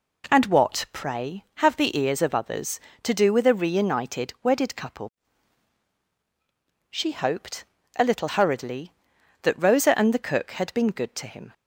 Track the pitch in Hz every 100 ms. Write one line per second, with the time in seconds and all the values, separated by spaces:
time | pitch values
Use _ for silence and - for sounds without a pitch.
0 | _ _ - 277 214 165 123 - - -
1 | 143 120 131 190 _ - 311 - 294 143
2 | 135 139 156 120 113 113 147 - - _
3 | - 202 202 220 247 220 170 180 202 127
4 | 123 - 123 _ 247 262 269 - - -
5 | 107 _ _ _ _ _ _ _ _ _
6 | _ _ _ _ _ _ _ _ _ -
7 | 320 - 135 160 - - - _ _ -
8 | 247 220 156 - 190 131 123 131 165 _
9 | _ _ _ _ 170 - 180 262 294 -
10 | 214 247 - 139 - - 185 240 233 -
11 | 120 - 120 - 135 _